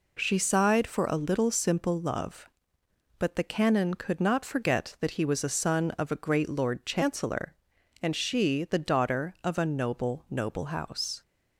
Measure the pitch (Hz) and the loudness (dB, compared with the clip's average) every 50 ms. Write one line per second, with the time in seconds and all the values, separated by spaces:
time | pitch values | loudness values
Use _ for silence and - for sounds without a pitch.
0 | _ _ _ - - - 202 190 - - - 190 196 208 214 226 233 - - - | _ _ _ -6 -2 0 0 0 2 2 4 4 4 6 4 4 2 0 0 0
1 | 180 - - 156 147 151 185 208 226 233 - - - 185 170 170 - 175 175 165 | 0 0 0 -2 0 0 2 2 2 2 0 0 2 2 2 2 2 0 -2 0
2 | 170 151 - - - - - - - - _ _ _ _ _ _ _ _ _ _ | -2 -2 -2 -2 -4 -6 -8 -14 -20 -20 _ _ _ _ _ _ _ _ _ _
3 | _ _ _ _ 175 170 _ - 170 _ - - 214 220 220 208 185 175 180 - | _ _ _ _ -4 -2 _ -4 -6 _ 0 2 4 4 4 4 2 0 -2 -4
4 | - - 175 - 180 196 233 269 - - - 269 226 160 127 - - - - _ | -4 -4 -2 0 2 2 2 0 -2 -4 -6 -2 0 2 0 0 0 -6 -8 _
5 | - 156 - - 160 143 143 139 - 143 - - - 170 160 160 165 170 - - | -4 -4 0 0 0 0 0 0 0 -2 -2 0 0 0 2 2 0 0 -2 -4
6 | 156 151 151 - - 156 151 151 156 - 139 143 135 120 123 - _ - - - | -4 -4 -4 -6 0 0 2 2 2 0 -2 0 0 0 -2 -4 _ -4 0 0
7 | 269 285 - - - 123 - - - - _ _ _ _ _ _ _ _ _ - | 0 0 0 -2 -4 -2 -2 -4 -4 -8 _ _ _ _ _ _ _ _ _ -4
8 | - 165 156 - - - - 247 214 147 135 139 170 - - 170 151 - 156 131 | -2 -2 -2 -2 -4 -2 0 2 2 2 2 0 0 0 -2 -2 2 2 2 2
9 | 127 120 127 131 147 175 - _ - 180 170 180 165 160 147 135 127 120 120 - | 4 2 0 -2 -2 -6 -10 _ -4 -2 0 0 0 0 0 0 -2 -2 -2 -2
10 | 123 123 123 151 - _ 139 127 110 110 - 95 82 143 160 80 - - - - | -2 -2 -2 -4 -8 _ -4 -2 -2 -2 -4 -6 -6 -4 -4 -6 -6 -6 -6 -6
11 | - - - - _ _ _ _ _ _ _ | -6 -6 -6 -10 _ _ _ _ _ _ _